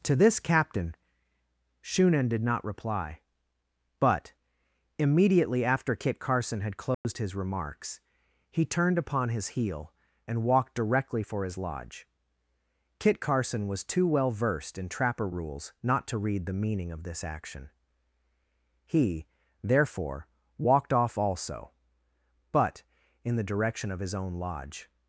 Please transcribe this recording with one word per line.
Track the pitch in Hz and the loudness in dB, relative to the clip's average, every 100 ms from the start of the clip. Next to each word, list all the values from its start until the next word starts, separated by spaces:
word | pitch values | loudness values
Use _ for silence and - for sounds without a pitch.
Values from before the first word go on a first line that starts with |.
To | - | 2
this | 135 214 220 | 6 6 4
Captain | - 160 156 104 85 - _ _ _ _ _ _ _ _ | 2 2 2 -2 -4 -8 _ _ _ _ _ _ _ _
Shunan | - - 185 151 123 | -4 4 6 6 2
did | 113 | 2
not | 117 120 | 0 0
reply; | 104 98 113 104 78 80 _ _ _ _ _ _ _ _ | -4 -6 -4 -4 -4 -10 _ _ _ _ _ _ _ _
but, | 131 90 - _ _ _ _ _ _ - | 2 2 -2 _ _ _ _ _ _ 0
immediately | 143 151 196 180 98 123 | 4 6 6 6 4 2
after | 117 131 - | 2 0 0
Kit | 113 135 117 | 0 -2 -2
Carson | - 127 - 110 | 0 0 0 -4
had | 107 | -6
closed | 101 - 127 120 - | -6 -4 -4 -4 -4
his | 104 | -4
remarks, | 95 92 95 73 - - - _ _ _ _ _ | -4 -4 -4 -6 -10 -14 -16 _ _ _ _ _
he | - | -2
turned | 160 - 175 175 | -2 0 2 0
upon | - 135 120 | 0 -2 0
his | 117 - | -2 -4
heel | - 110 76 76 _ _ _ | -2 -2 -2 -10 _ _ _
and | - 117 | -6 -2
walked | 117 127 127 | 4 2 2
directly | - 110 127 - 117 | -4 2 2 2 -4
for | 104 104 | -2 -4
his | 95 90 | -4 -4
lodge. | 92 69 60 - - _ _ _ _ _ _ _ _ _ | -6 -6 -12 -18 -20 _ _ _ _ _ _ _ _ _
Kit | 208 - | 0 0
Carson | - 135 123 117 101 | 0 0 0 -4 -4
was | 98 | -6
too | - 180 180 | -4 0 2
well | 147 131 | 2 0
versed | 107 117 80 - - | 0 0 -2 -6 -10
in | 92 | -8
trapper | - 127 120 101 | -2 -2 -2 -4
rules | 90 78 71 - _ | -4 -6 -8 -12 _
not | 120 131 - | 0 0 0
to | 113 | -2
read | 107 101 87 | 0 -2 -2
the | |
meaning | 95 107 104 87 | -2 -2 -2 -4
of | 80 | -8
this | 87 82 | -10 -8
action. | 85 78 - 67 69 _ _ _ _ _ _ _ _ _ _ _ _ | -8 -10 -12 -14 -16 _ _ _ _ _ _ _ _ _ _ _ _
He, | 160 113 78 - _ _ _ | 2 2 0 -10 _ _ _
therefore, | 101 135 151 - 76 69 - _ _ - | 2 4 4 -2 -6 -8 -12 _ _ -2
walked | 123 139 - | 2 2 4
off | 127 120 - | 2 2 0
also; | 104 92 - 62 - _ _ _ _ _ _ _ _ | 0 -2 -6 -10 -12 _ _ _ _ _ _ _ _
but, | 151 110 - _ _ _ _ 120 | 0 0 -2 _ _ _ _ -4
in | 117 | -2
the | |
direction | 98 101 110 - 101 | -2 0 -2 -2 -6
of | 92 | -6
his | 95 | -4
own | 95 95 87 | -4 -6 -6
lodge. | 87 78 69 - - _ | -6 -6 -10 -16 -20 _